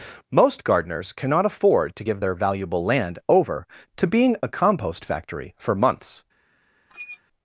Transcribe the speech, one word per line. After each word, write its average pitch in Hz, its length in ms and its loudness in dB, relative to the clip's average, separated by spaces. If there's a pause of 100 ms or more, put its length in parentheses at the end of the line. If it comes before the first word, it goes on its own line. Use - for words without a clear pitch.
(300)
Most 208 320 2
gardeners 85 500 0
cannot 151 320 0
afford 120 500 2
to - 80 -10
give 101 200 -4
their 95 160 -2
valuable 92 500 -2
land 95 320 -2 (100)
over 151 380 2 (300)
to - 100 0
being 233 380 2
a 127 60 -4
compost 131 540 -2
factory 76 540 -8
for - 160 -2
months. - 500 0 (1200)